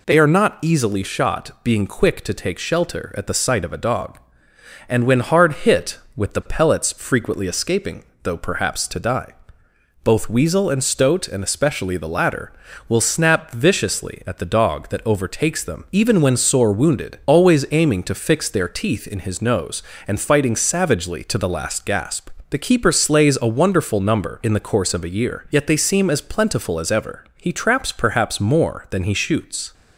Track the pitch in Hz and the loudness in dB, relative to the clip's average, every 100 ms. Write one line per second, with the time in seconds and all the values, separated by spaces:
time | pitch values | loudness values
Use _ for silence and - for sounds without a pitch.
0 | - 156 147 180 208 - 160 160 113 101 | 4 4 6 6 2 0 0 2 2 0
1 | 92 - 123 87 - - 120 110 98 - | -4 -2 -2 -2 -10 -6 0 0 -2 0
2 | 185 - - 101 98 85 - 165 170 82 | 0 0 -8 -6 -6 -6 -4 -2 -2 -6
3 | - - - - - 120 85 78 110 107 | -8 -10 -4 -2 0 -2 -4 -4 -2 -2
4 | - - _ _ _ _ - - - 123 | -6 -14 _ _ _ _ -20 -20 -2 0
5 | 120 127 - 165 170 143 - - - - | 4 2 4 4 4 4 2 2 0 -14
6 | - - 101 - - - 156 98 - - | -16 -6 -4 -4 -4 0 2 2 -2 -8
7 | - 127 - - 95 - - 196 98 82 | -2 0 0 -4 -4 -4 -2 -2 -4 -12
8 | - _ - 85 - 85 92 - - 87 | -18 _ -6 -4 -6 -2 -4 -4 -8 -4
9 | 113 123 - - - - _ _ _ _ | -2 -4 -6 -20 -20 -20 _ _ _ _
10 | 113 110 - 113 160 190 196 135 - - | 0 2 2 0 2 2 0 -2 -2 2
11 | 131 180 - 95 95 - 147 - 92 90 | 2 2 -4 -8 -6 -2 -2 -2 -4 -4
12 | 80 87 160 - - - - - - 117 | -4 -2 -2 -4 -14 -18 -20 -20 0 0
13 | - - 160 160 - 117 151 196 98 - | 2 0 2 2 -2 0 2 2 -2 -4
14 | - - - - 87 110 107 73 - 101 | -8 -12 -12 -8 -2 2 2 0 -6 -4
15 | 113 101 92 - 156 - - 80 - 190 | -2 -2 -2 -2 -2 -2 -8 -10 -2 0
16 | 226 202 139 123 - 135 113 101 156 110 | 4 4 4 2 2 4 4 4 2 2
17 | 76 - - 160 185 151 139 151 165 95 | -4 -4 4 6 8 4 2 0 2 0
18 | - - - 151 - 104 90 - 214 107 | -4 -6 0 0 0 -2 -4 -4 -4 -4
19 | - 98 - 90 113 110 - - - - | -6 -8 -8 -4 0 0 -2 -12 -14 -14
20 | - 104 - 147 135 110 - 175 180 101 | -6 -6 2 2 2 0 -2 0 0 0
21 | 87 82 - 110 92 82 67 - - 101 | 0 -8 -4 -2 -2 -4 -6 -8 -4 -4
22 | - - - - - 143 - - 180 147 | -4 -10 -12 -18 -8 -8 0 2 4 2
23 | - 151 147 135 117 117 190 170 - 104 | 2 6 6 4 0 2 4 2 2 0
24 | 98 110 87 - 117 107 - 107 92 90 | 2 0 -2 -4 -2 -2 0 0 0 -4
25 | 85 98 120 - - 143 - 151 - 196 | -4 -4 -4 -6 -2 -2 2 0 2 2
26 | 190 147 - - 220 - - 82 82 107 | 2 -2 -2 -2 0 -2 -2 -4 -2 -2
27 | - - _ _ 175 - - 262 - - | -2 -14 _ _ -6 -2 0 0 -2 -2
28 | 113 120 104 - 101 160 98 - - 98 | -2 0 -2 0 2 2 2 -4 -8 -4
29 | 92 101 - 151 - - - _ _ | -2 -2 0 -2 -4 -12 -12 _ _